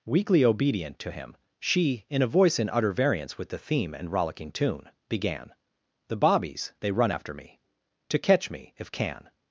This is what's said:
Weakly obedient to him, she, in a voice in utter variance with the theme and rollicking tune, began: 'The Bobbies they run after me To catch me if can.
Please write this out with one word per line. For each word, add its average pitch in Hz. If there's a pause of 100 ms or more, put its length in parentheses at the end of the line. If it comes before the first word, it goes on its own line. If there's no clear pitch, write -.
Weakly 170
obedient 107
to 87
him, 65 (240)
she, 143
in 139
a 127
voice 170
in 107
utter 107
variance 92
with 92
the -
theme 98
and 80
rollicking 85
tune, 87 (200)
began: 90 (560)
'The 113
Bobbies 107
they 101
run 107
after 85
me 69 (500)
To 147
catch -
me 69
if -
can. 71 (220)